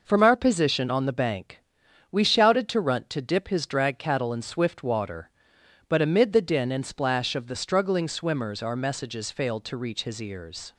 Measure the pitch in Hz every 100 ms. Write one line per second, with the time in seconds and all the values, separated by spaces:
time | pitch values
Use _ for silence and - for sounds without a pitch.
0 | - 208 220 247 262 175 147 - 127 131
1 | 135 127 120 98 - - _ _ _ _
2 | _ 196 208 - 214 233 220 233 151 123
3 | - 151 123 180 - 180 - 139 139 127
4 | 160 135 120 117 - - 170 - 131 110
5 | 98 82 - _ _ _ _ _ _ 156
6 | 151 180 233 226 170 156 123 131 131 -
7 | 135 127 123 139 120 127 - 185 196 185
8 | 165 - 165 147 110 104 113 123 135 135
9 | 123 113 107 - 131 110 - 123 123 107
10 | 123 110 107 95 82 - -